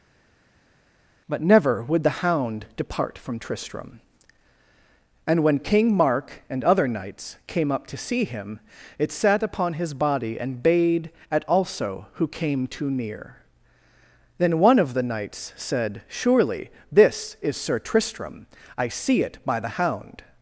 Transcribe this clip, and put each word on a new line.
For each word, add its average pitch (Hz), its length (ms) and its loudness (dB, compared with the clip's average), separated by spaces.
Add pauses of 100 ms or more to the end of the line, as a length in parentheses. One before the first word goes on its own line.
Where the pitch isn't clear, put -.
(1300)
But 147 120 -4
never 147 420 6
would 160 200 0
the - 180 0
hound 131 460 -2 (100)
depart - 400 -6
from 117 220 -8
Tristram; - 640 -10 (1200)
and 160 160 2
when 147 160 4
King 214 380 2
Mark 139 540 0
and 127 120 -4
other 175 240 4
knights 101 500 -8 (100)
came 151 240 -2
up 135 160 -4
to 139 100 -12
see 240 280 -2
him, 107 360 -8 (380)
it 156 120 0
sat 208 320 2
upon 185 300 -4
his 156 220 -6
body 127 440 -2
and 123 240 -8
bayed 170 460 4 (220)
at 151 180 0
also 113 680 0
who 165 100 0
came 143 400 -2
too 143 240 -4
near. 117 460 -6 (1000)
Then 170 220 2
one 226 200 8
of 143 140 2
the 127 100 0
knights 110 540 -6
said, 110 520 -4
"Surely 202 640 0 (220)
this - 480 4
is 147 140 -2
Sir 131 240 -2
Tristram; - 680 -4 (300)
I 123 120 -2
see 220 340 0
it - 220 -6
by 120 160 -2
the 107 180 -8
hound." 143 440 -4 (180)